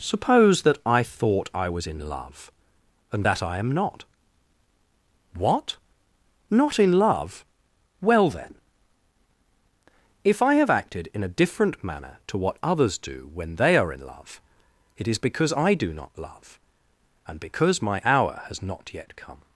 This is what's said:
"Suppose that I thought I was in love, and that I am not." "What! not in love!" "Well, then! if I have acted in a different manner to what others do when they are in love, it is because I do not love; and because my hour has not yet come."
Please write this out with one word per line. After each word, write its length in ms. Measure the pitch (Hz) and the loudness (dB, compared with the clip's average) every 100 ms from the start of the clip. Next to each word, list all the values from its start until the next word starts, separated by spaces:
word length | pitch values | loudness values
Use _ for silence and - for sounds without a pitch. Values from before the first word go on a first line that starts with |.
"Suppose 600 | - 214 - 247 214 180 | -4 -4 4 6 6 6
that 160 | 151 143 | 2 0
I 200 | 117 120 | 2 2
thought 480 | 120 - 113 98 - | 0 -2 0 0 -2
I 160 | 92 90 | -4 -4
was 160 | 87 | -4
in 240 | 85 78 73 | -8 -10 -10
love, 420 | 69 67 - - _ _ _ _ _ _ | -10 -12 -18 -20 _ _ _ _ _ _
and 120 | 110 | 0
that 200 | 104 95 | 0 0
I 140 | 87 90 | -4 -4
am 120 | 117 | -2
not." 360 | 147 208 - - _ _ _ _ _ _ _ _ _ _ _ _ | -2 -4 -8 -20 _ _ _ _ _ _ _ _ _ _ _ _
"What! 400 | 85 104 240 - - _ _ _ _ _ _ _ | -2 0 0 -2 -16 _ _ _ _ _ _ _
not 300 | 214 294 254 | 2 2 4
in 140 | 190 | 4
love!" 500 | 180 208 95 85 - _ _ _ _ _ _ | 4 4 0 -4 -12 _ _ _ _ _ _
"Well, 280 | 190 233 180 | 4 4 4
then! 260 | 85 - - _ _ _ _ _ _ _ _ _ _ _ _ _ _ _ _ | 0 -14 -20 _ _ _ _ _ _ _ _ _ _ _ _ _ _ _ _
if 180 | 202 208 | 0 2
I 140 | 254 | 4
have 140 | 294 269 | 4 4
acted 420 | 113 - 92 80 | 2 0 -10 -8
in 120 | 104 | -6
a 100 | 95 | -4
different 480 | 90 175 - 208 - | 0 0 2 -2 -2
manner 380 | 92 73 65 - - | -8 -10 -12 -18 -8
to 100 | 101 | -2
what 220 | 92 - | -2 -2
others 340 | 156 175 120 - | -2 2 0 0
do 320 | - 65 67 | -12 -14 -14
when 240 | 82 82 82 | -10 -10 0
they 180 | 143 | 2
are 160 | 175 87 | 4 0
in 160 | 71 67 | -6 -14
love, 320 | 67 - - _ _ _ _ _ - | -18 -20 -20 _ _ _ _ _ -8
it 120 | 110 | -4
is 100 | 110 | -2
because 320 | - - 156 | -4 -2 -2
I 240 | 143 175 | 0 0
do 180 | 185 92 | 0 -2
not 240 | 78 71 - | -6 -14 -16
love; 440 | 76 - - - _ _ _ _ _ _ - | -16 -16 -20 -20 _ _ _ _ _ _ -16
and 140 | 78 | -14
because 400 | 80 - 170 180 | -12 -2 0 0
my 200 | 107 98 | -2 0
hour 380 | 117 139 92 - - | 2 4 2 -4 -14
has 120 | - | -10
not 320 | 95 92 - | -8 -10 -12
yet 240 | 82 - - | -16 -16 -20
come." 240 | - 69 _ | -20 -20 _